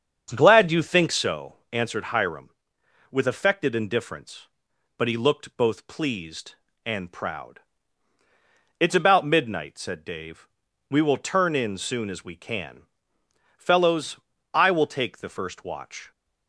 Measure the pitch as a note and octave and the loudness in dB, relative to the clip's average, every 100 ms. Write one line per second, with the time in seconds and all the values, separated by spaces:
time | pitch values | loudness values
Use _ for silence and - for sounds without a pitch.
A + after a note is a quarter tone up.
0 | _ _ - A#2 E3 A3+ F3+ E3 D3 F3+ | _ _ -12 4 8 8 6 0 2 2
1 | E3 - G2+ D#2 C#2+ _ _ A#2+ A#2 A2 | 2 0 -2 -4 -10 _ _ -6 -4 -6
2 | F#2+ A#2 F#2+ D2+ C2+ _ _ _ _ _ | -4 -2 -2 -4 -16 _ _ _ _ _
3 | _ C3 B2+ - G3 G3 C#3+ A2+ G#2+ A#2 | _ -2 -2 0 0 0 -2 -2 -2 -4
4 | - D#2 - - - _ _ _ _ _ | -4 -16 -16 -20 -20 _ _ _ _ _
5 | A#2+ A#2 B2+ D3 - - A#2 G#2 - - | -4 2 0 0 -8 0 0 0 -12 -6
6 | D#3 G#2+ D#2+ D#2+ - _ _ _ A#2 G#2 | -4 -4 -10 -14 -18 _ _ _ -8 -8
7 | F2 - F2+ D2+ A#1+ - _ _ _ _ | -8 -8 -8 -8 -14 -20 _ _ _ _
8 | _ _ _ _ _ _ _ _ E3+ F3+ | _ _ _ _ _ _ _ _ 0 4
9 | F3+ G3 D3 D#3+ B2 F2+ D2+ - - E2+ | 6 4 4 0 0 -8 -8 -12 -10 -10
10 | D#2+ E2 D#2+ D#2+ _ _ _ _ _ C#3+ | -10 -12 -12 -16 _ _ _ _ _ 0
11 | D#3 C3 - F#3+ F3+ D3 A2+ F#2+ - B2 | 2 0 0 0 0 0 -2 -6 -6 -6
12 | G#2 F2+ F#2+ E2 - A2 D2 B1 _ _ | -6 -8 -14 -16 -10 -8 -8 -16 _ _
13 | _ _ _ _ _ _ - F3+ F3 E3 | _ _ _ _ _ _ 2 4 4 2
14 | C3+ - _ _ _ D#3 F#3 E3+ D3 - | -4 -14 _ _ _ 2 4 4 0 0
15 | A#2 - F#2 - F#2 - F2+ D2+ - - | -6 -6 -12 -8 -8 -8 -10 -10 -12 -18
16 | - _ _ _ | -20 _ _ _